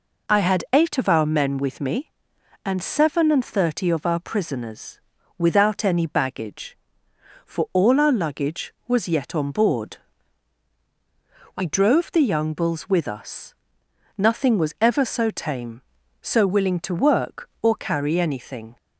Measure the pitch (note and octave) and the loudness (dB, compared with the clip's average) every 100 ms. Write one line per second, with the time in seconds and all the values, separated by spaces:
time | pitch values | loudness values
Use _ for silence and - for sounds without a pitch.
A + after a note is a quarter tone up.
0 | _ _ - G#3 F3+ F#3 - C#4 E4 - | _ _ -2 0 2 0 2 2 2 0
1 | G3+ E3 D3+ D3+ C#3 C#3 C3+ - C3+ G3 | 2 2 2 0 0 0 -4 -2 -4 -4
2 | - _ _ _ _ _ - F#3 - - | -6 _ _ _ _ _ -6 -6 -4 0
3 | D#4 E4+ D#4 D4 - G#3 E3+ - F3+ E3 | 2 4 2 2 0 0 0 0 -2 0
4 | E3+ E3+ - A3 E3+ B2+ A#2 G#2+ - - | 0 -4 -2 -4 -2 -6 -6 -10 -18 -20
5 | _ _ _ _ E3+ F#3 G#3 G#3 G3+ F3 | _ _ _ _ 2 4 2 2 0 0
6 | E3 D#3 C3 - A2 - - _ _ _ | 0 -2 -2 -4 -10 -10 -18 _ _ _
7 | _ _ - - _ - - F#3 G3+ C4+ | _ _ -20 -20 _ -4 -2 2 4 4
8 | D4+ A#3+ D#3+ C#3+ C#3+ E3 - _ - A#3+ | 2 2 -2 -2 -6 -6 -14 _ -2 -2
9 | - D#3+ - E3 C#3+ C#3+ G#3+ B2 G#2+ - | 0 -4 -2 -4 -4 0 0 0 -6 -14
10 | _ _ _ _ _ _ _ _ _ _ | _ _ _ _ _ _ _ _ _ _
11 | _ _ _ _ - - F3 - G3+ D4+ | _ _ _ _ -16 -8 -4 2 4 4
12 | - E4+ B3+ D#3 D#3 D#3 E3+ D#3+ - F#3 | 2 0 2 0 -2 -2 -2 -2 0 0
13 | B2 G#2+ - - - _ _ _ _ _ | 0 -10 -12 -18 -20 _ _ _ _ _
14 | _ - G#3 A3+ C4 G#3+ D#3 - A#3 C4 | _ 0 0 2 0 2 0 2 2 2
15 | B3+ - A3+ - - C3 A#2+ A#2 _ _ | -2 -2 -4 -4 -6 -6 -8 -12 _ _
16 | _ _ - A#3 G3 G3 F#3+ F3+ - F3 | _ _ -2 0 2 2 0 -2 -4 0
17 | C#4+ G3 B2+ - - _ A3+ G#3+ - D#3 | 2 2 -2 -10 -20 _ -2 -2 -4 -2
18 | D3 E3+ E3+ C3+ - B2 A2 A#2 _ | 0 0 0 -4 -8 -12 -12 -18 _